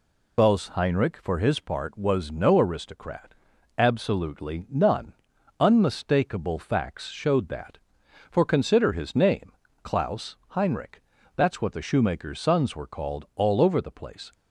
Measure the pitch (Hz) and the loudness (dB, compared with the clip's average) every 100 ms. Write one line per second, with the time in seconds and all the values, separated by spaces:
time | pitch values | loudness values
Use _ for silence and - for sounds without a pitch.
0 | _ _ _ - 110 101 - - 90 90 | _ _ _ 4 4 4 -2 -2 0 2
1 | 143 - - 85 113 151 - 76 78 - | 0 -2 -4 0 0 -2 -4 -6 -6 -4
2 | 101 95 76 78 107 190 101 78 - - | 0 0 -2 0 4 4 2 -2 -10 -14
3 | 80 - - _ _ _ _ - 120 117 | -14 -14 -16 _ _ _ _ 0 2 2
4 | - 98 80 73 76 82 - 135 196 117 | -2 -2 -2 -6 -8 -10 -6 0 2 0
5 | - _ _ _ _ _ 180 233 175 - | -6 _ _ _ _ _ 4 6 4 0
6 | - 139 135 101 78 80 - 101 64 - | 0 0 0 -4 -4 -6 -2 -4 -4 -14
7 | - - 151 139 87 - - - _ _ | -16 -6 0 0 0 -10 -12 -20 _ _
8 | _ - - - 165 147 - 220 202 82 | _ -20 -4 0 2 2 4 2 2 -2
9 | 76 127 196 - - _ _ _ - 98 | -2 2 2 2 -8 _ _ _ -4 -2
10 | 67 110 - - _ 180 196 104 - - | -2 -8 -12 -18 _ -2 -2 -2 -8 -20
11 | _ _ _ - 175 - 104 85 - 139 | _ _ _ -2 -2 0 -4 -4 0 2
12 | 110 87 78 - - 175 131 78 71 - | 2 0 -8 -4 0 2 0 -4 -12 -8
13 | 71 73 - - 104 101 180 165 - - | -6 -8 -10 -2 0 4 2 2 -6 -14
14 | 65 - - _ _ | -16 -14 -20 _ _